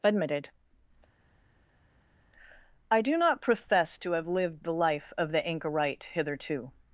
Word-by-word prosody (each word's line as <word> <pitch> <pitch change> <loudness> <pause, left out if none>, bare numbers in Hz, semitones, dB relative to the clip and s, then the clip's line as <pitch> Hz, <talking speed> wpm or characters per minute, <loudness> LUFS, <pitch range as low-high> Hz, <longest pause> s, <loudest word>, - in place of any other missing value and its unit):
"Admitted. 155 -9 +1 2.4
I 225 0 +6
do 285 +7 +1
not 335 -4 +4
profess 185 -7 +2
to 175 - -3
have 165 0 -1
lived 175 -3 -2
the 165 -1 -3
life 155 -3 0
of 165 -3 -1
the 160 - +1
anchorite 155 -3 -2
hitherto. 145 -4 -4
165 Hz, 120 wpm, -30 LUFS, 150-185 Hz, 2.4 s, I